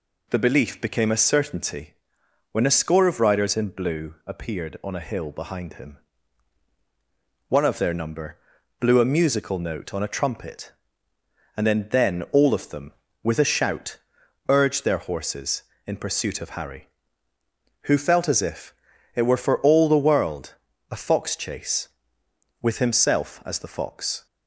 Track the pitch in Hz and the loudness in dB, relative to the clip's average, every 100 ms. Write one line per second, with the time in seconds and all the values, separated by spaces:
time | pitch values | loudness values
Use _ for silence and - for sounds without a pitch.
0 | _ _ _ 113 120 143 117 - 113 - | _ _ _ 0 4 2 0 -4 -4 0
1 | 110 110 - 147 139 87 - 73 73 _ | 0 2 2 2 0 -6 -8 -10 -12 _
2 | _ _ _ _ _ 110 131 - - 185 | _ _ _ _ _ 0 2 0 2 4
3 | 185 151 110 101 101 110 104 92 90 80 | 4 4 4 4 2 -2 -4 -4 -4 -4
4 | 78 80 - 98 - 98 80 85 98 90 | -8 -12 -14 -10 -6 -6 -6 -8 -8 -8
5 | - 104 78 73 76 92 87 - 71 71 | -6 -6 -6 -8 -8 -8 -10 -12 -18 -18
6 | _ _ _ _ _ _ _ _ _ _ | _ _ _ _ _ _ _ _ _ _
7 | _ _ _ _ _ 131 147 - 92 85 | _ _ _ _ _ 2 2 0 -2 -2
8 | 80 80 78 - _ _ _ _ 120 123 | -6 -8 -12 -14 _ _ _ _ 4 6
9 | 120 151 165 113 - 92 85 78 - 98 | 6 2 2 0 -4 -4 -4 -6 -6 -6
10 | 104 - 139 113 82 - - _ _ _ | -4 -2 -2 -2 -12 -14 -20 _ _ _
11 | _ _ _ _ _ - 110 107 101 127 | _ _ _ _ _ 0 2 2 2 2
12 | 113 87 - 143 143 104 - 76 71 _ | 2 0 2 4 4 2 -4 -12 -14 _
13 | _ _ 113 113 107 - 120 78 - - | _ _ 0 2 2 2 0 -2 -8 -16
14 | _ _ _ _ - 139 135 - 110 90 | _ _ _ _ 2 4 4 0 0 -2
15 | - 85 - 73 69 - _ _ - 98 | -2 -6 -6 -8 -6 -8 _ _ -10 -8
16 | 98 - 104 90 - - 73 67 _ _ | -6 -4 -4 -6 -8 -8 -8 -10 _ _
17 | _ _ _ _ _ _ _ _ - 143 | _ _ _ _ _ _ _ _ 0 2
18 | 156 175 165 127 90 78 - _ _ _ | 4 2 2 0 -2 -6 -18 _ _ _
19 | _ - 120 127 - 127 143 160 156 151 | _ -2 2 2 2 4 6 6 6 4
20 | 143 143 87 73 - _ _ _ _ 113 | 4 2 0 -4 -12 _ _ _ _ -14
21 | - 160 - - - 69 - - - _ | 0 0 0 -8 -8 -10 -6 -6 -8 _
22 | _ _ _ _ _ _ 117 - 123 110 | _ _ _ _ _ _ -2 0 0 2
23 | - 104 73 - - - - - 76 - | 2 0 -2 -12 -10 -10 -10 -8 -8 -8
24 | - - _ _ | -10 -10 _ _